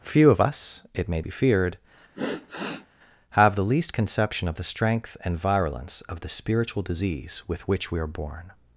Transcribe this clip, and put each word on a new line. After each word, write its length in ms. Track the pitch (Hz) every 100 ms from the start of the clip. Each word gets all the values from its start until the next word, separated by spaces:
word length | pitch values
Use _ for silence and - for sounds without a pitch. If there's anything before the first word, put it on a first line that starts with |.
Few 280 | - 151 151
of 120 | 98
us, 400 | 110 - - - -
it 120 | - 87
may 140 | 82
be 100 | 80
feared, 480 | - 135 98 90 - _ _ _ - - - - - - - - _ - _ _
have 240 | - 104
the 100 | 101
least 300 | 98 143 -
conception 520 | - 104 - 107 - 87
of 100 | 82
the 60 |
strength 540 | 90 - 110 113 - -
and 140 | 90 85
virulence 640 | 95 98 82 62 73 -
of 180 | - 87
the 80 | -
spiritual 540 | - - 113 117 -
disease 600 | 92 82 95 71 90 - -
with 200 | 85 -
which 240 | 95 -
we 80 | 85
are 80 | 80
born. 460 | 78 76 76 90 - _